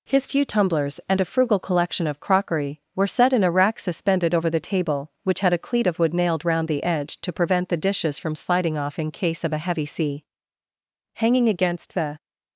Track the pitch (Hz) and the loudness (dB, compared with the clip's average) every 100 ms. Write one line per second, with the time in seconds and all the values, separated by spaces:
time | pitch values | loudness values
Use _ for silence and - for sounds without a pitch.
0 | _ 269 - 269 285 214 196 160 143 - | _ 0 0 -2 0 0 2 2 0 -4
1 | - 190 185 - 247 196 - 180 175 - | -2 0 2 2 2 2 2 0 0 -2
2 | 160 147 - 190 - 160 143 147 _ - | -2 -4 0 0 2 -2 -2 -6 _ -2
3 | 196 - 254 254 185 175 196 - - 165 | 0 4 4 4 4 4 2 0 -6 -2
4 | - 185 165 165 170 160 - 190 165 143 | 0 2 2 2 0 -2 -2 -2 0 -2
5 | 147 _ 185 180 190 170 - 240 196 165 | -6 _ -2 0 2 0 -2 0 0 2
6 | 165 170 175 160 170 165 160 147 180 160 | 0 2 0 0 0 0 0 -2 0 -2
7 | 147 - - 170 170 180 180 165 196 202 | -4 -8 -8 -2 0 0 0 -2 -2 0
8 | 156 143 160 156 - 180 170 156 143 - | -2 -2 -4 -6 -2 0 0 -2 -4 -4
9 | 156 - 175 165 160 151 175 165 147 - | -6 -2 -4 -2 -4 -4 -4 -4 -4 -2
10 | 151 143 _ _ _ _ _ _ _ _ | -4 -4 _ _ _ _ _ _ _ _
11 | _ - 233 254 233 185 180 175 - 185 | _ -2 0 2 2 2 0 -2 -6 -4
12 | 151 147 _ _ _ | -4 -6 _ _ _